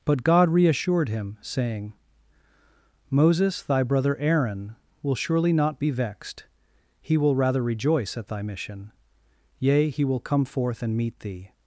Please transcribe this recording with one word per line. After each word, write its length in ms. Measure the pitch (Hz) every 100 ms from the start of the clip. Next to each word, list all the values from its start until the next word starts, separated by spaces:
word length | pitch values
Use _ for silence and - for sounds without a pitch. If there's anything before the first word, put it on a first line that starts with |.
But 180 | - 143
God 260 | 160 170 175
reassured 600 | 170 175 151 - 180 135
him, 280 | 110 101 107
saying, 520 | - - 120 107 104 - _ _ _ _ _ _ _ _ _ _ _
"Moses, 520 | 135 160 170 190 -
thy 220 | - 135
brother 340 | 127 135 139 135
Aaron 580 | 147 165 120 98 101 110 _ _
will 120 | 143
surely 380 | 131 - 165 170
not 260 | 160 151 143
be 120 | 156
vexed, 540 | 127 113 98 - - - _ _ _ _ _
he 160 | - 156
will 180 | 147
rather 280 | 135 131 131
rejoice 540 | 120 113 131 156 101 120
at 100 | 104
thy 140 | 104
mission, 500 | 104 98 - 98 104 _ _ _ _ _ _ _
yea, 300 | 131 143 151
he 160 | 139
will 160 | 139 131
come 260 | - 143 131
forth 380 | - 123 113
and 140 | 117 110
meet 240 | 117 -
thee." 300 | 104 90 95 _